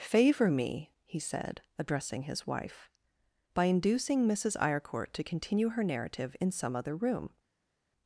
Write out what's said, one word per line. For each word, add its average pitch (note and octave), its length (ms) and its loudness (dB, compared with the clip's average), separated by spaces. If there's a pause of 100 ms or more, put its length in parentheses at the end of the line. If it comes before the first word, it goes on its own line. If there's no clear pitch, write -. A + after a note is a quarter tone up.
"Favor B3 480 6
me," C3+ 420 0 (120)
he - 160 -8
said, - 420 -6 (160)
addressing C#3 460 -4
his - 240 -8
wife, - 420 -8 (640)
"by F3+ 120 2
inducing A3 600 2
Missus G#3 320 0
Eyrecourt C#3+ 560 -2
to - 100 -6
continue G3+ 460 0
her A3+ 140 -2
narrative B2+ 580 -4
in F#3 120 2
some B2+ 220 -4
other B2+ 220 -4
room." A3+ 380 -2 (720)